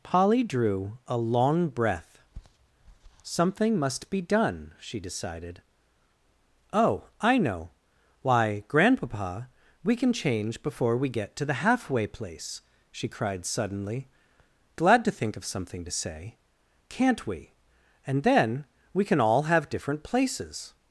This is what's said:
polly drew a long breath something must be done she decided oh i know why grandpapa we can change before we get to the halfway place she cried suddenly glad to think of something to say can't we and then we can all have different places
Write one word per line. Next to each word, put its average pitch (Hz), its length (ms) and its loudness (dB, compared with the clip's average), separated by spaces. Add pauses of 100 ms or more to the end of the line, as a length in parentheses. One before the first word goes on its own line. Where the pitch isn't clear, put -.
polly 208 400 4
drew 107 540 0 (100)
a 123 100 -2
long 123 520 2
breath 110 500 -2 (1040)
something 202 540 0
must 139 320 -4
be 196 120 -2
done 117 580 -2
she - 200 -10
decided 87 640 -10 (1120)
oh 190 360 2 (100)
i 247 180 4
know 95 340 -2 (500)
why 110 460 2
grandpapa 123 840 0 (340)
we 226 120 2
can 247 180 0
change 113 500 -2
before 123 340 0
we 139 120 -2
get 113 260 -6
to 147 100 -6
the 135 160 -4
halfway 151 460 0
place - 540 -12 (300)
she - 160 -8
cried 98 380 -6
suddenly 104 640 -6 (680)
glad 220 280 6
to 208 60 2
think 107 260 -4
of 95 80 -12
something 90 400 -8
to 85 60 -12
say 80 480 -10 (500)
can't 254 380 0
we 85 280 -8 (520)
and 139 160 0
then 147 440 4 (260)
we 196 120 2
can 170 160 4
all 113 220 6
have 160 260 2
different 147 340 -4
places - 720 -2 (180)